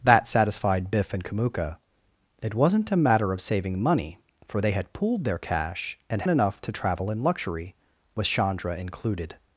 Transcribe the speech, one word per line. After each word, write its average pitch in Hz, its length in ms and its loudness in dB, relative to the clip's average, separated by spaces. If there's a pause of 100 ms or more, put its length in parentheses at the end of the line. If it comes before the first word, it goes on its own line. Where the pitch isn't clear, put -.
That 120 240 6
satisfied 98 600 2
Biff 101 240 0
and 95 100 -4
Kamuka. 101 540 -4 (640)
It 107 140 -6
wasn't 185 360 2
a 196 60 2
matter 110 340 4
of 92 80 -2
saving 92 400 -2
money, 107 380 0 (300)
for 110 120 -4
they 104 120 0
had 95 220 -4
pooled 214 300 -2
their 101 140 0
cash 85 640 -4 (100)
and 104 180 -2
enough 117 340 2
to 113 100 -8
travel 95 380 -2
in 110 140 -4
luxury, 95 500 -2 (400)
with 104 120 -2
Chandra 92 500 0
included. 90 600 -6 (200)